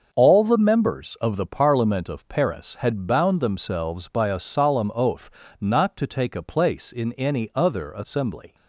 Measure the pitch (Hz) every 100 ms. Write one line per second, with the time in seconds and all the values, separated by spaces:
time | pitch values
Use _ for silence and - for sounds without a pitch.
0 | _ - 131 196 214 233 208 226 170 71
1 | - - 113 101 92 - 147 139 110 98
2 | 87 82 _ - 127 82 - - 123 107
3 | 90 127 180 185 120 95 - 90 82 87
4 | - 117 104 95 - - 143 135 104 120
5 | 123 - - - - _ 98 120 190 -
6 | 143 - 123 - - 156 170 85 - 120
7 | 117 123 135 139 110 131 175 107 73 101
8 | 104 143 127 85 85 _